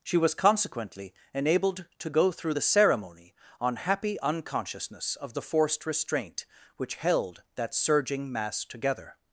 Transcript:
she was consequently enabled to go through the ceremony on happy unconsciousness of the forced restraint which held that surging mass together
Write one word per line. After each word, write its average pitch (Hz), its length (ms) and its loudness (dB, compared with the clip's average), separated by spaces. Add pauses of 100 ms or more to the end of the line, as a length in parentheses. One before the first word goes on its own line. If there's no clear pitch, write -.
she - 140 0
was 160 180 4
consequently 117 760 2 (200)
enabled 175 520 2 (140)
to 165 100 -6
go 160 220 4
through 160 240 -4
the 143 80 0
ceremony 101 720 2 (280)
on 123 140 0
happy 196 460 -2
unconsciousness 135 960 -4
of 127 160 -10
the 135 80 -2
forced 156 440 0
restraint 139 600 -4 (320)
which - 180 -6
held 127 480 0 (140)
that 117 180 -4
surging 139 560 0
mass 107 320 -4
together 120 540 -4 (160)